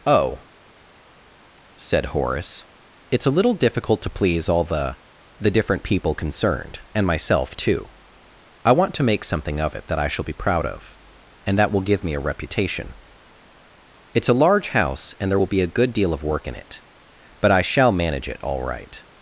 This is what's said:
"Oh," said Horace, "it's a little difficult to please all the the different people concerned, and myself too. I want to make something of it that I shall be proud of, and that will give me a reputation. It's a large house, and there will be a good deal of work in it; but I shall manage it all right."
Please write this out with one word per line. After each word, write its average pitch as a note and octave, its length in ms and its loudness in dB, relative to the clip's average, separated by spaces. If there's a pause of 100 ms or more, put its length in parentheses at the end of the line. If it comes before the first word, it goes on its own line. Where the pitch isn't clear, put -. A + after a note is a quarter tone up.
"Oh," F2 360 2 (1300)
said - 300 0
Horace, C2+ 580 -2 (460)
"it's - 160 0
a C#3 40 4
little G3 220 2
difficult A2+ 500 0
to - 80 -6
please E2+ 380 0
all E2+ 160 2
the D2 320 -4 (420)
the G#2 120 2
different G2 320 2
people E2+ 320 0
concerned, - 680 -2 (140)
and G#2 120 0
myself E2 480 0
too. C2 360 -2 (760)
I A#2+ 80 6
want F#3 220 2
to - 80 -2
make A2 220 2
something D2+ 360 -2
of D2+ 140 -2
it - 140 -12
that D#2 100 -2
I D2 100 -2
shall - 160 -4
be D#2+ 80 -8
proud E2 320 0
of, - 340 -10 (480)
and G2 120 2
that G#2 120 4
will G2 120 0
give G2 200 0
me D#2+ 120 -4
a C#2+ 60 -4
reputation. - 760 -6 (1200)
It's A#2 160 2
a B2+ 140 4
large F#3+ 240 4
house, C#2+ 520 0
and G2 100 -2
there G2 100 2
will F#2+ 100 2
be F#2+ 140 2
a F2 160 -2
good A#2+ 160 2
deal F#2 200 2
of D2+ 80 -6
work D2+ 260 -4
in B1 80 -8
it; - 280 -12 (580)
but G2+ 100 4
I F#2+ 120 6
shall B2+ 300 4
manage D#2+ 360 -2
it - 140 -10
all C2+ 200 -6
right." B1 400 -10 (200)